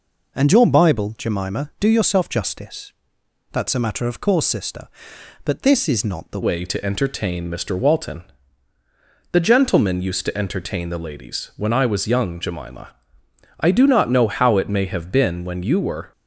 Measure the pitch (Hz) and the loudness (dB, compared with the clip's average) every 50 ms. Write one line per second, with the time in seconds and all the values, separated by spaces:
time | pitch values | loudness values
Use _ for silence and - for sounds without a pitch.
0 | _ _ _ _ _ _ _ 127 139 143 170 233 247 170 127 147 175 165 135 104 | _ _ _ _ _ _ _ 0 2 4 6 6 6 6 6 6 6 6 4 2
1 | 101 107 113 - - 117 107 101 95 95 95 120 147 - _ _ 196 220 226 226 | -2 -6 -6 -6 -4 -2 -2 -2 -2 -2 -4 -6 -6 -8 _ _ 2 4 4 4
2 | 208 - - 190 175 - - 117 - - - - 104 - - - - - _ _ | 2 2 2 0 0 2 -2 -2 -2 -2 -8 -10 -14 -14 -14 -18 -18 -20 _ _
3 | _ _ _ _ _ _ _ _ _ _ - 127 107 - - 127 120 110 - - | _ _ _ _ _ _ _ _ _ _ -6 -4 -4 -2 -2 -2 -2 -2 -4 -4
4 | 123 120 120 - - 208 196 165 139 - - 101 - - - - - - _ - | -6 -6 -6 -2 0 2 2 2 0 -2 -4 -6 -8 -10 -12 -12 -16 -18 _ -20
5 | - - - - - - - _ - - 135 - - 269 285 - - - 127 104 | -20 -20 -20 -20 -20 -20 -20 _ -4 -4 -4 2 2 2 2 4 2 -2 -2 0
6 | - 107 92 80 - _ - 98 104 104 87 87 87 87 - - - 101 101 - | 0 -4 -4 -4 -8 _ -8 -2 -2 -2 -2 -2 -4 -4 -6 -4 -2 -4 -2 -2
7 | 139 135 - - 110 92 87 87 85 85 87 85 - - 95 92 117 143 160 - | -2 -4 -2 -4 -4 -4 -2 -4 -4 -6 -6 -6 -4 -4 -4 0 2 2 2 2
8 | - - 78 85 - _ _ _ _ _ _ _ _ _ _ _ _ _ _ _ | -2 -8 -12 -12 -14 _ _ _ _ _ _ _ _ _ _ _ _ _ _ _
9 | _ _ _ _ _ _ - 175 170 196 233 262 277 - - 156 107 95 90 90 | _ _ _ _ _ _ 0 0 4 4 4 4 4 4 4 2 4 2 0 0
10 | 92 95 92 - - - - 104 101 92 - 95 - - - 90 87 85 85 82 | -2 -2 -4 -4 -4 -4 -4 -4 -4 -4 -4 -8 -6 -4 -6 -4 -4 -4 -6 -6
11 | 85 80 73 69 64 60 - - - - _ - 104 110 117 131 135 120 107 95 | -6 -8 -10 -12 -14 -12 -12 -12 -12 -12 _ -4 -2 0 0 2 2 0 0 -2
12 | - 107 117 127 113 90 85 85 - 90 85 80 62 57 64 57 50 - _ _ | 0 0 0 0 0 -2 -4 -6 -6 -6 -6 -8 -10 -12 -14 -16 -18 -18 _ _
13 | _ _ _ _ _ _ _ _ _ _ _ - - 170 185 220 269 277 262 214 | _ _ _ _ _ _ _ _ _ _ _ 0 0 2 4 6 4 6 6 4
14 | 143 - 123 127 120 104 - - 127 123 107 98 90 - 101 98 98 90 - 87 | 2 4 4 2 2 2 2 2 2 4 4 2 2 0 -2 -2 -2 -2 -4 -6
15 | 82 90 95 135 131 92 85 87 87 90 90 90 87 104 156 202 160 98 76 78 | -6 0 0 2 2 2 -2 -4 -6 -6 -6 -4 -2 0 0 0 0 -2 -4 -6
16 | - - _ _ _ | -8 -12 _ _ _